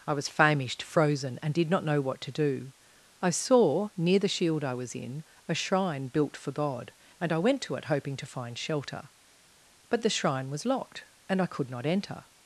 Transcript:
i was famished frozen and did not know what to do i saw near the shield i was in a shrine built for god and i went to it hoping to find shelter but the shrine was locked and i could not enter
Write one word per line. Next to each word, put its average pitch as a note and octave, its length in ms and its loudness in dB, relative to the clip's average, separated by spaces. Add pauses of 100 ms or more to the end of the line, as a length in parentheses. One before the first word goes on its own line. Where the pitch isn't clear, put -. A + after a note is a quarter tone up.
i D#3 60 0
was C#3 140 -2
famished D3 540 4
frozen C#3+ 600 2
and D3+ 120 -2
did E3 160 2
not F3+ 160 2
know D3 160 2
what C3 200 -4
to - 100 -10
do C3 420 -2 (480)
i F#3 80 4
saw G3+ 680 4
near F3+ 240 4
the G3 80 2
shield D#3+ 360 0
i C3 100 -2
was B2 220 -8
in B2+ 280 -8 (240)
a F3 60 -2
shrine D#3+ 540 0
built D3+ 280 0
for - 160 -8
god C3 400 -4 (280)
and E3+ 120 -2
i D#3+ 60 2
went B3+ 260 2
to C#3+ 120 -4
it - 100 -8
hoping C#3 320 -2
to - 80 -12
find A#2+ 320 -10
shelter D3 520 -6 (800)
but A#3+ 120 0
the A#3 80 0
shrine C3+ 400 0
was D3 160 -8
locked - 400 -4 (240)
and F#3+ 120 2
i F3+ 40 2
could C3+ 240 -4
not B2 160 -10
enter F#3 400 -2 (200)